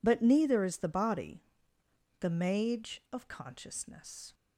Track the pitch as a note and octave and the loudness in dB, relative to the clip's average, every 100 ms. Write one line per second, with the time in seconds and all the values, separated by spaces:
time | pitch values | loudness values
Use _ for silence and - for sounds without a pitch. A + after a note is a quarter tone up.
0 | G#3+ A#3 A#3 C#4+ D4+ A#3 F#3+ - E3+ F#3 | 4 4 6 6 6 2 2 -2 -4 0
1 | A3+ F#3 D#2 - _ _ _ _ _ _ | 0 -2 -6 -14 _ _ _ _ _ _
2 | _ _ F3+ E3+ F3+ G3+ A3+ A#3+ A3+ - | _ _ -2 0 0 0 0 -2 -6 -14
3 | _ B3+ - - B2+ B2 - - - - | _ -12 -10 -14 -14 -14 -12 -12 -12 -14
4 | - - - _ _ | -16 -16 -18 _ _